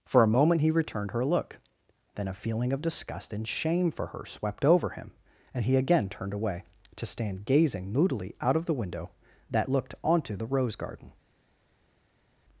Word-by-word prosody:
For 125 -3 +7
a 110 +2 +4
moment 160 +4 +5
he 160 +1 +4
returned 110 - -1
her 120 +3 0
look; 135 - -1 0.6
then 100 -1 -4
a 95 - -4
feeling 115 +5 -2
of 135 - -2
disgust 165 0 -2
and 110 +1 -5
shame 170 +8 +1
for - - -5
her - - -10
swept 105 +5 -4
over 170 +3 +5
him, - - -12 0.4
and 120 -4 -2
he 130 +3 +3
again 130 - +3
turned 100 0 -7
away, 100 -3 -3 0.3
to - - -6
stand 100 -3 -3
gazing 125 - +3
moodily 130 - +1
out 130 +2 +3
of 160 +1 0
the 165 - +1
window 110 - -6 0.4
that 130 - +1
looked 135 -1 -1
onto 155 - +1
the 110 - -5
rose 130 -4 0
garden. - - -10
125 Hz, 180 wpm, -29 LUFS, 105-155 Hz, 0.6 s, For